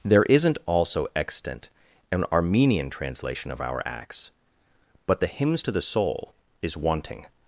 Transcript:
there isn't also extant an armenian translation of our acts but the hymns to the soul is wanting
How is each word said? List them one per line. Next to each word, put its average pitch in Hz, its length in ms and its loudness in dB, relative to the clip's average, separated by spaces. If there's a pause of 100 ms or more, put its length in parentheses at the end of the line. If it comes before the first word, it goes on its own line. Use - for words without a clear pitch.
there 104 200 6
isn't 151 420 4
also 85 500 0
extant - 540 -4 (420)
an 92 200 0
armenian 87 580 4
translation 67 600 -8
of 65 100 -8
our 64 240 -4
acts - 460 -10 (760)
but 95 140 2
the 90 80 2
hymns 151 360 -2
to - 100 -2
the 92 100 0
soul - 540 -2 (280)
is 82 140 -6
wanting 78 480 -2 (220)